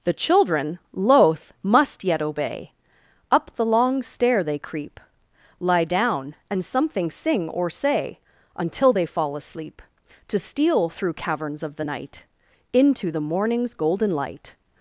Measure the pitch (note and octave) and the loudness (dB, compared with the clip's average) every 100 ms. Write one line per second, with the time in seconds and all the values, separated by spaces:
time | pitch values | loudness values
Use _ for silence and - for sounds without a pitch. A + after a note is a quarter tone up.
0 | - E3+ - F#4 B3 D3+ D3 F3 _ - | -2 -2 2 4 4 0 -2 -8 _ -2
1 | G3+ C4+ E3+ D#3 - _ G3 B3 C#4+ - | 4 6 6 4 -10 _ 2 4 2 -2
2 | F#3 D#3+ D3+ D3+ C3+ - - _ _ _ | -2 0 -2 -2 -4 -6 -12 _ _ _
3 | _ _ _ C#4+ - - A3+ A3 B3+ C4+ | _ _ _ 0 2 -4 0 2 2 -2
4 | - - A#3+ A#3+ D3+ D3 - D#3+ D3 - | -6 -2 2 2 0 -4 -6 -8 -10 -16
5 | _ _ _ _ _ _ F3+ F3 E3 F3 | _ _ _ _ _ _ 0 2 2 0
6 | A#3 D3+ C3+ - _ F#3+ F3+ B3+ D#4 G#3 | 0 -2 -6 -14 _ -4 -2 0 0 0
7 | E3+ - D#4 C4 E3 - F3 - C#4+ A#3+ | -2 -2 -2 -2 -2 -4 -4 -2 0 0
8 | C#3 - _ _ _ - E3+ - C4+ G3+ | -4 -12 _ _ _ -8 -6 2 4 4
9 | E3 F3+ D3+ C#3+ - E3+ D#3 - - _ | -2 -2 -4 -4 -8 -10 -12 -16 -20 _
10 | _ _ - G3+ - - D#4+ C#4+ E3 - | _ _ -6 -4 -2 0 2 2 0 -2
11 | F#3 D#3 - D3 D#3 D3 D#3 D3 D#3 C3+ | -4 -4 -6 -4 -4 -6 -8 -6 -6 -6
12 | C#3 - _ _ _ _ _ B3 C#4+ C4 | -10 -16 _ _ _ _ _ 4 4 4
13 | F3 D#3 D3+ F3 A3 A#3+ A#3+ - D#3 G3 | -2 -2 -2 -2 0 -2 -4 -2 0 2
14 | G#3+ D#3+ C3+ E2+ - _ _ _ | 0 0 -4 -10 -18 _ _ _